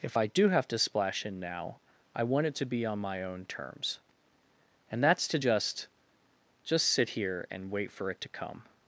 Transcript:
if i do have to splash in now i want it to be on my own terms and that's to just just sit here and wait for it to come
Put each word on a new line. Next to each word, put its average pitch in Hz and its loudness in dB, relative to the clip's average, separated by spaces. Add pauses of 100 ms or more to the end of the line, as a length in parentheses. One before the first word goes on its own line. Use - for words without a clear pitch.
if - -2
i 110 4
do 196 6
have 165 4
to 117 0
splash - 0
in 98 -6
now 87 -6 (380)
i 120 0
want 139 2
it 151 -2
to - 0
be 120 0
on 107 -2
my 98 -4
own 92 -6
terms - -6 (880)
and 117 0
that's 160 4
to 160 0
just 120 0 (760)
just - 2
sit 123 2
here 92 -2
and 95 -8
wait 101 -2
for 95 -4
it 90 -8
to - -10
come - -10 (260)